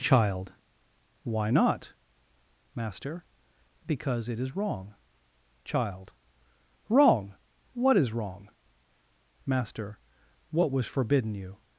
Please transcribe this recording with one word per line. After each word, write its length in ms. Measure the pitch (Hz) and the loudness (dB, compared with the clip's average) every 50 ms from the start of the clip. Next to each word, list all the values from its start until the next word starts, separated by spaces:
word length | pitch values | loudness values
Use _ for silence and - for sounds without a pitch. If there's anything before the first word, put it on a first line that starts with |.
Child. 520 | - - 143 120 107 101 95 92 92 - - _ _ _ _ _ _ _ _ _ _ _ _ _ _ | 4 4 4 4 4 4 0 -2 -6 -8 -12 _ _ _ _ _ _ _ _ _ _ _ _ _ _
Why 280 | 127 110 110 104 107 | -4 -2 0 0 4
not? 420 | 120 165 240 220 127 - - - - _ _ _ _ _ _ _ _ _ _ _ _ _ _ _ _ | 4 4 4 4 2 -2 -8 -18 -20 _ _ _ _ _ _ _ _ _ _ _ _ _ _ _ _
Master. 480 | 123 117 107 95 - - 139 160 175 _ _ _ _ _ _ _ _ _ _ _ _ _ | -6 -6 -6 -6 -8 -8 -8 -8 -10 _ _ _ _ _ _ _ _ _ _ _ _ _
Because 440 | 151 151 127 - 139 123 117 110 117 | -4 -4 -2 0 -2 -2 -2 -2 -4
it 100 | 117 110 | -4 -4
is 160 | 127 131 135 | -4 -4 -4
wrong. 400 | 185 208 202 135 95 95 104 107 _ _ _ _ _ _ _ _ _ _ _ _ _ _ | -4 -2 -2 -4 -6 -8 -12 -16 _ _ _ _ _ _ _ _ _ _ _ _ _ _
Child. 480 | - - 139 117 104 92 92 95 - _ _ _ _ _ _ _ _ _ _ _ _ _ _ _ - | -4 -2 0 0 0 -4 -10 -14 -20 _ _ _ _ _ _ _ _ _ _ _ _ _ _ _ 2
Wrong! 460 | 214 269 294 254 139 107 98 101 - _ _ _ _ _ _ _ _ | 4 6 6 6 4 2 -2 -10 -14 _ _ _ _ _ _ _ _
What 240 | 240 247 269 262 | 0 2 4 4
is 160 | 196 139 113 110 | 4 2 2 0
wrong? 340 | 117 107 98 92 - 98 104 _ _ _ _ _ _ _ _ _ _ _ _ _ _ _ _ _ _ _ | -4 -4 -4 -8 -12 -16 -20 _ _ _ _ _ _ _ _ _ _ _ _ _ _ _ _ _ _ _
Master. 540 | 135 131 127 120 - - - 107 98 107 _ _ _ _ _ _ _ _ _ _ _ | -2 0 0 -2 -4 -6 -8 -8 -8 -10 _ _ _ _ _ _ _ _ _ _ _
What 200 | 151 160 175 139 | 0 0 2 2
was 160 | 131 135 120 | 2 -2 -2
forbidden 480 | - - 139 123 110 143 135 113 110 104 | 0 -2 -2 2 2 2 2 2 0 -6
you. 220 | 98 95 92 101 _ _ _ _ | -6 -8 -10 -14 _ _ _ _